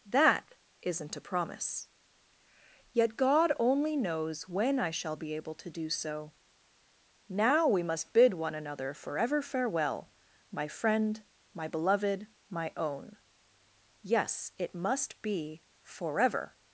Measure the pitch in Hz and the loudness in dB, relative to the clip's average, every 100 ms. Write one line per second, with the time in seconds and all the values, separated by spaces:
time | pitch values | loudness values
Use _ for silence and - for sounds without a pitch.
0 | 202 247 302 190 - - _ _ 180 170 | 0 4 4 2 -6 -20 _ _ -6 -4
1 | 175 - - 180 165 - - - - _ | -8 -10 -4 -4 -4 -6 -8 -10 -12 _
2 | _ _ _ _ _ _ - - _ 233 | _ _ _ _ _ _ -20 -20 _ 2
3 | 226 220 262 302 339 - 233 277 302 302 | 2 2 4 4 4 2 2 4 2 0
4 | 196 160 160 156 - 180 247 277 175 165 | 0 -2 -2 -6 -4 0 2 2 0 -2
5 | 165 156 156 156 156 160 175 170 160 - | -4 -6 -4 -6 -6 -10 -10 -6 -4 -4
6 | 156 151 151 _ _ _ _ _ _ _ | -4 -6 -10 _ _ _ _ _ _ _
7 | _ _ - 190 220 302 320 190 170 160 | _ _ -6 2 4 4 4 4 2 -4
8 | - 226 247 175 160 156 151 143 135 151 | 2 6 8 6 -4 -4 -6 -6 -6 -6
9 | 151 147 240 294 277 262 247 165 147 104 | -6 -2 0 0 -2 -2 0 2 0 -2
10 | - _ _ _ _ 165 151 - 220 220 | -8 _ _ _ _ -6 -6 0 2 2
11 | 214 214 - _ _ - 160 160 175 196 | 0 -2 -10 _ _ -8 -6 0 2 2
12 | 202 196 208 _ _ 170 165 - 160 143 | 2 -2 -6 _ _ -6 -6 -2 -4 -4
13 | 165 202 _ _ _ _ _ _ _ _ | -10 -18 _ _ _ _ _ _ _ _
14 | 180 220 - - - - 180 175 185 269 | 0 0 0 -6 -12 -6 -6 -2 -2 -2
15 | - - 214 196 151 156 _ _ - - | -4 -6 -4 -4 -4 -10 _ _ -20 -6
16 | 165 151 240 - - _ _ | -4 2 2 0 -6 _ _